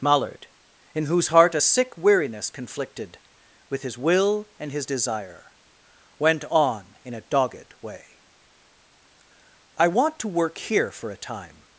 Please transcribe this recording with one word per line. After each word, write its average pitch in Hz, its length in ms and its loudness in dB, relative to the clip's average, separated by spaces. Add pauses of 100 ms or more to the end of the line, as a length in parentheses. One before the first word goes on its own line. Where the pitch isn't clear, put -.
Mallard, 143 460 0 (480)
in 156 100 -2
whose 165 220 0
heart 170 280 6
a 151 60 0
sick - 380 0
weariness 160 520 2
conflicted 120 720 -10 (500)
with 135 140 -6
his 120 140 -6
will 190 500 0 (120)
and 147 120 -8
his 139 160 -6
desire, 107 680 -6 (680)
went 156 320 2
on 117 540 0
in 120 100 -10
a 113 80 -8
dogged 131 580 -2
way. - 420 -16 (1500)
"I 170 120 6
want 208 300 0
to 220 100 -6
work 165 300 -2
here 151 320 -2
for 110 200 -10
a 98 60 -12
time." 87 480 -14 (140)